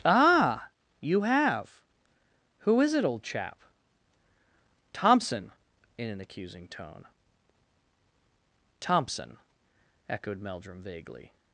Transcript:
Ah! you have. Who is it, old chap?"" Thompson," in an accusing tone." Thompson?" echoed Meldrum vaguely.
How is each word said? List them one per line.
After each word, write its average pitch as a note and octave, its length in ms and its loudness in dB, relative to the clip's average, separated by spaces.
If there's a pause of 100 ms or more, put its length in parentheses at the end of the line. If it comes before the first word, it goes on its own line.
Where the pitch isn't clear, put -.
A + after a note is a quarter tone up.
Ah! A3+ 640 4 (320)
you F3+ 220 0
have. A3+ 460 0 (920)
Who A3+ 220 4
is D4+ 120 2
it, C4+ 120 2
old A#2 180 -2
chap?"" - 340 -8 (1400)
Thompson," G#3 580 2 (460)
in A#2 120 -6
an G2 120 -8
accusing F2+ 460 -14
tone." D2+ 360 -16 (1800)
Thompson?" B2 580 -2 (680)
echoed G#2 340 -6
Meldrum F#2 400 -12
vaguely. D#2 500 -14 (220)